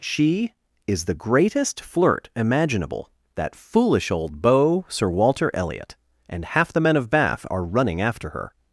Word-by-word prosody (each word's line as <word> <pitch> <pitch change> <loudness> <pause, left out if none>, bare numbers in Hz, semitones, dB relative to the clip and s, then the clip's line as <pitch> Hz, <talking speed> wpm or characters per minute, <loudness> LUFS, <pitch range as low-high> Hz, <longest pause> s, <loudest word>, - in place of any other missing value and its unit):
She 180 +10 0 0.3
is 95 -5 -2
the 90 - -2
greatest 150 - +1
flirt 175 0 +1
imaginable: 115 - -1 0.2
that - - -5
foolish 225 +1 +1
old 80 -2 -5
beau, 145 - +4
Sir - - -1
Walter 105 +9 +2
Elliot, - - -7 0.3
and 85 -1 -9
half 165 +1 +1
the 165 - +1
men 160 -1 +4
of 125 -6 -2
Bath 155 -1 +2
are 95 -1 -3
running 95 -1 0
after 115 +1 -3
her." - - -10
130 Hz, 160 wpm, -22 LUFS, -, 0.3 s, beau